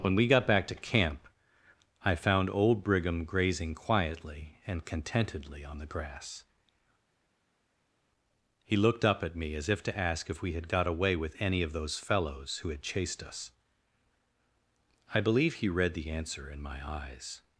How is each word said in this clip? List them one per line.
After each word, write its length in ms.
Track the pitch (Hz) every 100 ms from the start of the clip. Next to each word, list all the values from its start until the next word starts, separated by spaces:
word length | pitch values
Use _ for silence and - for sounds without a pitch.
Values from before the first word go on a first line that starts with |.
When 140 | 98
we 100 | 95
got 220 | 120 131 -
back 180 | 101 92
to 80 |
camp 520 | 90 - 117 82 71 - _ _ _ - _ _ _
I 120 | 101
found 340 | 87 104 95 95
old 340 | 98 110 110
Brigham 400 | 101 95 87 85
grazing 520 | 80 95 92 82 82
quietly 840 | 78 - 107 80 82 78 76 76 -
and 180 | - 90
contentedly 800 | - 80 - 117 107 - 71 71
on 140 | 71 76
the 80 |
grass. 580 | 76 76 71 67 - - _ _ _ _ _ _ _ _ _ _ _ _ _ _ _ _ _ _ _ _ _ _ _
He 100 | 104
looked 260 | 110 117
up 220 | 110 101
at 100 | 82
me 200 | 82 78
as 160 | 76 76
if 120 | 104
to 140 | - 104
ask 300 | 87 82 -
if 140 | 82
we 100 | 92
had 160 | 85 82
got 180 | 92 87
away 300 | 82 95 87
with 240 | 80 -
any 220 | 101 90
of 100 | 82
those 260 | 80 78 -
fellows 600 | - 104 78 71 69 -
who 100 | 85
had 140 | 71
chased 400 | - 101 87 -
us. 300 | 80 - - _ _ _ _ _ _ _ _ _ _ _ _ _ _ _ _
I 80 | 110
believe 320 | 104 117 160
he 160 | - 98
read 240 | 87 90
the 160 | 85 78
answer 400 | 80 78 - 71
in 100 | 73
my 260 | 71 69 73
eyes. 540 | 76 71 67 - - _